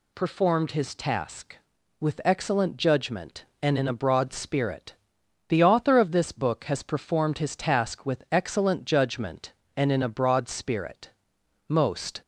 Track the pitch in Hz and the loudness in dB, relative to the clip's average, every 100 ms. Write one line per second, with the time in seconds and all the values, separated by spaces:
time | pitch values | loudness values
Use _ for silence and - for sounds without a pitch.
0 | _ - 180 - 185 165 156 151 135 - | _ -6 -6 0 2 2 0 -2 -6 -6
1 | 151 110 78 - - - _ _ _ _ | -2 -2 -4 -14 -20 -20 _ _ _ _
2 | 156 - 175 185 - 202 185 131 165 147 | -4 0 0 0 0 0 0 0 2 2
3 | - 104 73 - - _ 147 135 135 120 | 0 -8 -10 -18 -20 _ 0 0 0 0
4 | 135 131 131 - - 147 110 - - - | 2 2 0 -6 -4 -2 -2 -4 -14 -20
5 | _ _ _ _ _ 160 170 233 277 254 | _ _ _ _ _ 4 6 6 4 4
6 | 190 175 165 - 131 113 - 143 - 151 | 4 0 -2 -2 -2 -2 -4 -6 -4 -6
7 | - 165 156 147 147 - - 131 113 - | -2 -2 0 -2 -6 -4 2 2 2 -6
8 | 135 127 - 175 - - 196 175 - 147 | -6 -6 0 -2 0 -2 0 0 2 2
9 | 127 - 98 78 - _ _ - 139 135 | 2 -2 -8 -8 -18 _ _ -2 2 2
10 | 123 107 127 127 123 - - 110 76 - | 0 0 2 2 -2 -10 -4 -4 -4 -12
11 | - _ _ _ _ _ _ 156 127 85 | -20 _ _ _ _ _ _ 2 2 -2
12 | - - | -10 -12